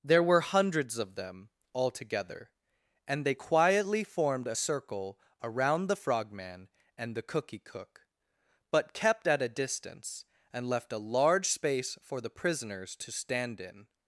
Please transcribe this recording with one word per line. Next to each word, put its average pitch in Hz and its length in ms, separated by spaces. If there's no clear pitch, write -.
There 170 200
were 175 180
hundreds 160 560
of 98 180
them, 95 340
altogether, 110 760
and 143 180
they 139 100
quietly 196 680
formed 135 440
a 113 80
circle 104 680
around 135 440
the 190 100
Frogman 101 760
and 117 180
the 117 60
Cookie - 380
Cook, - 480
but - 220
kept 220 340
at 147 140
a 120 80
distance - 760
and 123 160
left 120 240
a 113 60
large 135 500
space 135 540
for 131 200
the 110 80
prisoners 110 680
to - 140
stand 123 480
in. 98 280